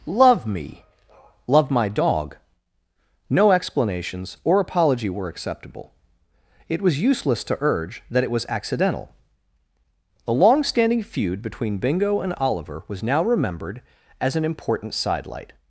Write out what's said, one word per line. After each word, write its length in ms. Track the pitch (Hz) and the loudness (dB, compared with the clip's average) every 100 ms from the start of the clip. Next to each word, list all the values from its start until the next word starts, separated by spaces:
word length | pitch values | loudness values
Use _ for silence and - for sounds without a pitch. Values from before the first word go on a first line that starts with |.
| - | -4
'Love 400 | 208 262 226 107 | 6 6 6 0
me, 360 | 95 71 - _ _ _ - - _ | -4 -6 -12 _ _ _ -20 -20 _
love 240 | - 143 139 | 4 4 4
my 180 | 127 104 | 0 2
dog,' 500 | 110 165 82 76 - _ _ _ _ _ _ _ _ _ | 0 0 0 -4 -12 _ _ _ _ _ _ _ _ _
No 220 | 151 208 | 4 4
explanations 880 | 180 - 147 110 90 87 92 92 - | 4 2 -2 0 -2 -6 -8 -10 -6
or 160 | 147 196 | 0 2
apology 520 | 185 180 160 123 110 | 2 2 2 2 -2
were 180 | 95 92 | -4 -6
acceptable; 640 | - - 82 - - - _ _ _ _ _ _ _ _ | -6 -8 -8 -10 -14 -16 _ _ _ _ _ _ _ _
it 140 | 165 | 0
was 180 | 190 139 | 0 2
useless 440 | 226 - 147 117 | 0 2 0 -2
to 140 | - - | -2 0
urge 400 | 147 95 82 - - | 0 0 -4 -10 -2
that 140 | 123 | 0
it 80 | 123 | 0
was 160 | 117 - | -2 -2
accidental; 600 | 110 - 131 190 82 52 _ _ _ _ _ _ _ _ _ _ _ | -6 -4 -2 -2 -2 -8 _ _ _ _ _ _ _ _ _ _ _
the 80 | - | -4
long 300 | 120 202 285 | 4 6 6
standing 400 | - - 226 240 | 2 2 2 0
feud 400 | 196 - 95 95 | -2 -2 -2 -2
between 340 | 110 - 110 101 | -8 -4 -4 0
Bingo 420 | 123 175 202 202 | 0 0 0 -2
and 140 | 185 - | -2 -2
Oliver 460 | 135 95 78 73 - | -2 -2 -6 -12 -8
was 160 | 98 | -6
now 200 | 113 143 | 0 0
remembered 600 | 202 233 110 82 87 120 _ _ _ - | 2 0 0 -4 -8 -10 _ _ _ -4
as 160 | 131 | -2
an 80 | 156 | 0
important 520 | 156 160 - 113 110 | -2 -4 -4 -4 -4
sidelight. 580 | - 101 80 65 58 - - _ | -6 -2 -4 -4 -12 -14 -20 _